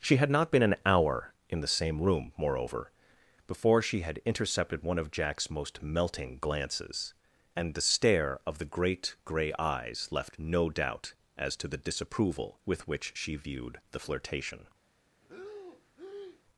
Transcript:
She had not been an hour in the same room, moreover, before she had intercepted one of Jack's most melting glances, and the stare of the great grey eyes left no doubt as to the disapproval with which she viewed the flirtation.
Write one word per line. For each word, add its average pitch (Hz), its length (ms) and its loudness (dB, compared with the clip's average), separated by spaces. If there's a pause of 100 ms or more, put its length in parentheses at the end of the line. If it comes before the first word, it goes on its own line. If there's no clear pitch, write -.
She - 160 6
had 139 140 4
not 156 200 2
been 131 120 8
an 101 200 6
hour 80 500 4 (140)
in 85 140 -2
the 73 60 -2
same 80 340 0
room, 80 340 2
moreover, 64 560 -2 (560)
before 113 360 6
she 104 180 -2
had 80 240 -4
intercepted 98 560 0
one 85 160 0
of 78 140 -2
Jack's 76 400 -2
most 73 320 -6
melting 76 580 -2
glances, - 720 -4 (420)
and 85 200 -4
the - 60 -4
stare 78 680 4
of 78 100 -6
the 80 80 -6
great 90 500 -2 (100)
grey 80 340 -2
eyes 64 500 -4
left - 300 -4
no 82 320 2
doubt 71 420 -4 (240)
as 69 200 -4
to - 100 -8
the 73 100 -6
disapproval - 880 -2
with 92 220 -2
which - 260 -4
she - 220 -6
viewed 65 460 -8 (100)
the - 80 -10
flirtation. - 720 -6 (1900)